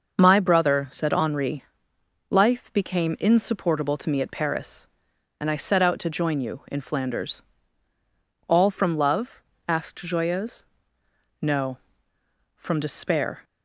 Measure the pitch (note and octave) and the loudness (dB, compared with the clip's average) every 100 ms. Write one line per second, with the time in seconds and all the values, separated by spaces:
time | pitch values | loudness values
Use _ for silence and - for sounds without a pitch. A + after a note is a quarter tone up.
0 | _ - F#3 G3+ F3+ E3 D#3 C#3 C#3 - | _ 4 6 6 4 4 4 0 -2 -4
1 | D3+ D3+ D#3 D3 C3+ D3+ _ _ _ _ | -2 0 0 0 -2 -4 _ _ _ _
2 | _ _ _ F#3+ A3 B3 - G#3 - F3+ | _ _ _ 4 4 2 -2 -4 -2 -2
3 | E3 - G3+ A3+ - G#3 F3 D3+ C#3+ D3 | -2 0 4 2 2 -2 0 0 0 -2
4 | - C#3 C3 - D3+ - - - - _ | -2 -2 -2 -4 -4 -4 -8 -20 -20 _
5 | _ _ _ _ D3+ D3+ - F#3+ F3+ - | _ _ _ _ -4 -4 0 2 2 0
6 | E3+ D#3+ E3+ D3 A#2+ F2+ - C#3+ - C#3 | -6 -2 -2 -2 -4 -8 -8 -8 -4 -4
7 | C3 A#2 F#2 - _ _ _ _ _ _ | -4 -4 -6 -10 _ _ _ _ _ _
8 | _ _ _ _ - E3+ G3 - F3+ D#3+ | _ _ _ _ 0 4 4 2 -2 2
9 | C#3+ E3+ B3 - _ _ - E3 - - | 0 0 -4 -14 _ _ -4 -4 -4 -16
10 | E3+ E3+ E3+ F3+ A3+ - _ _ _ _ | -6 -4 -2 -4 -6 -12 _ _ _ _
11 | _ _ _ _ D3+ C#3+ C3+ C3 _ _ | _ _ _ _ -2 0 -2 -8 _ _
12 | _ _ _ _ _ _ - D#3 D3 - | _ _ _ _ _ _ -4 -2 -2 -8
13 | - D#3+ B2+ C3 _ _ | -2 -2 -2 -6 _ _